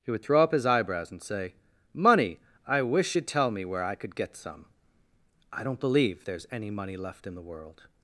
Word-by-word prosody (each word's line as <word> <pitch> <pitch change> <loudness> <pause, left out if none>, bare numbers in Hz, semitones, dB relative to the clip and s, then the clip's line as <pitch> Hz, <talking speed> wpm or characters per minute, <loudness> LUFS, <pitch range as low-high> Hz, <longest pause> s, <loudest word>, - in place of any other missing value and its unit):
He 125 - -6
would 110 - -5
throw 150 +2 +6
up 160 - +3
his 140 -5 +2
eyebrows 105 -9 +1
and 90 -3 -15
say," 95 -3 -7 0.4
Money! - - +5 0.3
I 140 0 +2
wish 175 +9 +1
you'd 175 - -1
tell 140 -3 +2
me 100 -4 -6
where 90 0 -5
I - - -3
could - - -12
get - - -6
some! - - -14 0.8
I - - -7
don't 130 -2 -5
believe 130 -8 +2
there's 85 -2 -8
any 110 -4 -8
money 95 -2 -8
left 95 +1 -11
in 95 - -10
the 90 - -14
world." 80 -2 -16
105 Hz, 215 wpm, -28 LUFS, 90-135 Hz, 0.8 s, throw